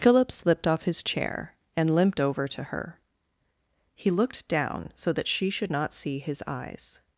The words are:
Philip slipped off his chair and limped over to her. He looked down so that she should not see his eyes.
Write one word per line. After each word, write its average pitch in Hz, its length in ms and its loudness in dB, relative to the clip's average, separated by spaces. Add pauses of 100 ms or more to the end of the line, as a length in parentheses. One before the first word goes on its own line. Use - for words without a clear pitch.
Philip 254 300 6
slipped - 340 2
off 160 180 2
his 170 200 -2
chair - 500 -4 (240)
and 160 160 4
limped 185 260 4
over 139 280 0
to 135 160 -6
her. - 360 -8 (920)
He - 160 0
looked 190 380 0
down 139 480 -2
so - 180 0
that 160 140 -2
she 190 240 0
should 196 200 -4
not 147 240 -2
see 139 260 -6
his 143 280 -6
eyes. - 540 -10 (160)